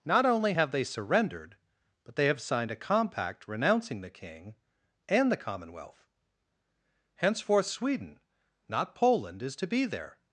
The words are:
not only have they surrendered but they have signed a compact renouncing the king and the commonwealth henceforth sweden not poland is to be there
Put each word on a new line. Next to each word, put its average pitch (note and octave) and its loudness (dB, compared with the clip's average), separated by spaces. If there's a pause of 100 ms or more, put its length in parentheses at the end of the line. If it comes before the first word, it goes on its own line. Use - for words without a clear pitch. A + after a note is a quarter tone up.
not G#3 4
only A3 4
have D#3+ 2
they C#3 0
surrendered G2+ 0 (480)
but - -20
they C#3+ 4
have C#3+ 2
signed A#2 -2
a A2 -6
compact F#3+ -2
renouncing C3 0
the F#2 -12
king E2+ -16 (520)
and B3 4
the G3+ 0
commonwealth E2+ -10 (1080)
henceforth G3+ 2
sweden G3+ -6 (500)
not B2 -4
poland A2+ 2
is C3+ -6
to F#3+ -4
be B3 0
there G2+ -8 (140)